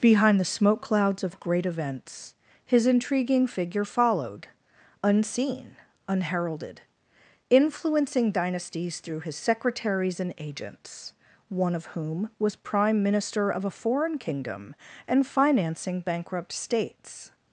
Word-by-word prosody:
Behind 215 -3 +7
the 185 - +1
smoke 210 +5 +3
clouds 205 -7 +1
of 185 0 -4
great 175 +1 0
events 140 - -6 0.3
his 240 -1 +4
intriguing 255 +1 +3
figure 200 -2 -3
followed 200 - 0 0.6
unseen, 215 +6 0 0.3
unheralded, 175 -4 -3 0.7
influencing 290 -3 +4
dynasties 175 -2 -3
through 160 -1 -7
his 160 -3 -8
secretaries 215 -3 -1
and 180 -1 -3
agents 150 -2 -11 0.4
one 185 -3 0
of 165 - -7
whom 165 +6 -5
was 210 -1 0
Prime 210 0 +1
Minister 205 0 +1
of 185 +1 -2
a 200 - -1
foreign 290 - -1
kingdom 135 - -7 0.3
and 265 +1 +3
financing 190 - +1
bankrupt 175 0 -5
states. 230 -3 -5
200 Hz, 115 wpm, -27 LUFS, 175-235 Hz, 0.7 s, Behind